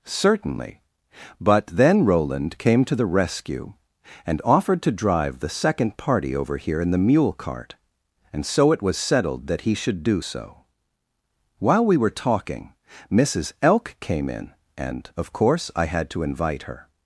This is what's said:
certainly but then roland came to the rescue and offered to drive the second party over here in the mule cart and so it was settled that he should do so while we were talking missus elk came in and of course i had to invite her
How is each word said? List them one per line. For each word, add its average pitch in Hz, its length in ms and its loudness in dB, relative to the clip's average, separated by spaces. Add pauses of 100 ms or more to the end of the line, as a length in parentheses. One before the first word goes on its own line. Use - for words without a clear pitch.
certainly - 760 -2 (580)
but 104 280 4
then 151 380 4
roland 76 520 0
came 123 300 2
to - 100 -2
the 117 100 0
rescue 87 680 -4 (520)
and 80 180 -2
offered 170 400 2
to 160 80 0
drive 82 480 0
the 76 100 -4
second - 480 -2
party 78 360 -2
over 69 220 -4
here 78 240 -4
in 87 100 0
the 90 80 2
mule 120 360 4
cart - 420 -12 (560)
and 73 140 -6
so 147 260 4
it - 100 0
was 95 140 0
settled 73 520 -2
that 85 140 -2
he 107 120 0
should 98 280 -4
do 92 200 2
so - 460 -12 (960)
while 175 260 2
we 196 120 4
were 110 140 2
talking - 640 -4 (340)
missus 101 440 2 (100)
elk 190 360 2
came 73 300 -4
in 55 240 -10 (240)
and 64 400 -8
of - 160 -8
course 139 420 0
i 85 120 0
had 80 240 -4
to 82 120 -4
invite 71 400 -4
her - 240 -14 (180)